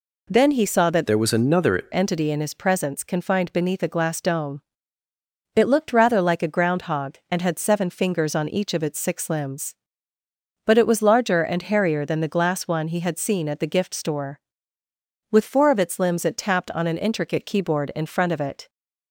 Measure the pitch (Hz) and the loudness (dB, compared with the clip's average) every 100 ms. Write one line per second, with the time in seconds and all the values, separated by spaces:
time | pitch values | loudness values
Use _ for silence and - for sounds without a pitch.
0 | _ _ _ 202 285 269 202 - 170 165 | _ _ _ 2 4 2 0 2 2 2
1 | 139 107 113 110 123 175 151 92 - 170 | 2 0 2 2 2 2 2 0 -2 -4
2 | 196 165 151 147 151 - 190 185 147 139 | -2 -2 -2 -2 -6 -4 -2 -2 -2 -8
3 | - 185 - 190 175 175 180 190 160 170 | -6 -6 -2 -2 0 -2 -2 -2 -4 -2
4 | 165 165 180 170 143 143 _ _ _ _ | -4 -2 -2 -2 -4 -10 _ _ _ _
5 | _ _ _ _ _ - 220 294 - 233 | _ _ _ _ _ 2 4 2 2 4
6 | 233 226 175 170 165 180 175 180 - 147 | 4 4 2 0 -2 0 0 -2 -2 -4
7 | 139 - _ 175 180 165 - 208 180 - | -4 -12 _ -2 -2 -2 0 2 0 -2
8 | 185 175 156 160 151 202 202 170 151 - | -2 0 0 -2 -2 -4 -2 -2 -4 -4
9 | - 170 - 156 139 139 - - _ _ | -6 -6 -4 -4 -4 -8 -12 -14 _ _
10 | _ _ _ _ _ _ - 220 220 220 | _ _ _ _ _ _ 4 4 4 4
11 | 214 233 233 170 160 175 - 208 185 151 | 6 4 4 0 0 -4 0 0 2 0
12 | 143 160 156 175 175 185 - 165 156 170 | -2 -2 0 0 0 -2 -4 -2 -2 -2
13 | 175 156 - 196 151 147 156 180 185 - | -4 -4 -2 -2 -2 -4 0 0 -2 -6
14 | - 147 139 139 _ _ _ _ _ _ | -4 -4 -6 -10 _ _ _ _ _ _
15 | _ _ _ 214 - 269 294 220 175 - | _ _ _ 2 4 2 4 4 0 0
16 | 180 175 165 - - 180 - 160 165 160 | 0 0 -2 -4 -2 -2 -2 -4 -4 -2
17 | 214 220 170 160 - 202 175 151 143 - | -4 -2 -4 -4 -2 -2 0 -2 -2 -6
18 | 156 - 180 151 139 - - _ _ _ | -4 -2 -2 -2 -6 -8 -20 _ _ _
19 | _ | _